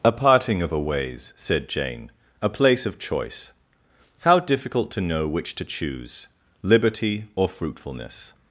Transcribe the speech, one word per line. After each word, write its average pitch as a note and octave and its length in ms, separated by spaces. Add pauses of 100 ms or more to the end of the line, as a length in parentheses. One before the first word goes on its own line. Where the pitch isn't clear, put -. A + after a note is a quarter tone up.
"A A#2 80
parting B2 520
of E2 80
a D#2 80
ways," C#2 560
said C#2+ 340
Jane; B1 400 (320)
"a G#2 80
place B2+ 380
of F#2 100
choice. - 540 (720)
How F3 180
difficult C3 520
to G#2 100
know D#2+ 260
which D#2 280
to - 100
choose C2 600 (360)
liberty A2 640 (100)
or F#2+ 120
fruitfulness. C2+ 880 (160)